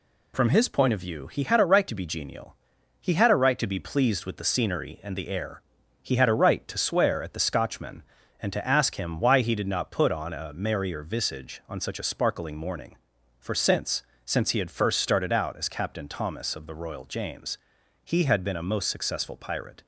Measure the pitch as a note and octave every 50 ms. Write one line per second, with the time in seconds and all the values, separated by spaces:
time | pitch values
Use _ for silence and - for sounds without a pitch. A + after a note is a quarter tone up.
0 | _ _ _ _ _ _ - - B2 A2+ C3+ G#3+ B3 - - - C3+ B2+ A2 F#2
1 | F2+ F2+ E2 D2 C2+ - - C#3+ C3+ - A3+ A#3 G3 E3 F#3 G3+ F#3+ - A2+ G2
2 | F2+ D#2 - D#2+ C#2+ C#2 C#2 - - - - _ _ _ _ _ _ _ _ _
3 | _ - E3 E3 A3 A#3+ G3+ C3+ B2+ C3 B2+ - B2 G2 G2 F#2 - - - C#3+
4 | C3+ A#2+ G#2 - - F#2+ F2 - - - - - A#2 G2+ F2+ D#2 C#2+ C#2+ - -
5 | - G2+ F#2+ F#2+ D#2+ - G2 F2+ D2+ D2 D#2+ - _ _ _ _ _ _ _ _
6 | _ - B2+ A#2 B2+ A#2 A2 B2 F3 F3 A2 C#2+ _ - - - - - E3 F3
7 | E3 A2+ D#2+ D#2 D#2+ E2+ - E2 - - - A#2+ A2+ A2+ - - E2 A#1+ G1+ F#2+
8 | - _ _ _ _ _ _ _ - G2+ - G#2 - - C3+ D3+ C#3 - - -
9 | F2+ E2 E2 D#2+ G#2 B2 C3+ C3+ A#2 A#2 A2+ G#2 G2+ G2 G2 F2+ D#2+ - - -
10 | D#3 B2 E2+ D#2 D#2 E2+ E2+ D2 D#2+ D2+ C#2+ E2 G2+ A2 A2 G2 G2 F#2+ E2+ D#2
11 | D#2 D#2+ G#2+ A#2 - - D2 C2+ C2 - - - _ - G#2 F#2+ - - - -
12 | - - - - B2+ A2+ - - E2+ D#2 D2+ D#2 D#2+ F2+ F2+ D2+ B1 A1+ - _
13 | _ _ _ _ _ _ _ _ _ - - - - - F#3 - - - - -
14 | _ _ _ _ _ - - B2+ A2+ - - G#2+ F#2 E2+ - - - A2+ - -
15 | - - A2 G2 F#2 F2+ A2+ A2 F2+ D2 - - - - - - G2+ F2+ - F2
16 | D2 C#2+ - - A2 F#2+ D#2+ B1+ - - - E2 D#2 - D#2 D#2 E2+ D#2+ D2+ C2+
17 | C2+ - - A#2 G#2+ E2 C#2+ - - - - _ _ _ _ _ _ _ _ _
18 | _ - - F3 E3 C3 A2+ F#2+ F2+ G2 F#2 E2+ E2+ F#2 G#2+ G#2 - - - E2
19 | - - F2+ - - - B1+ - - - E2+ D2+ G#1 G1+ - - _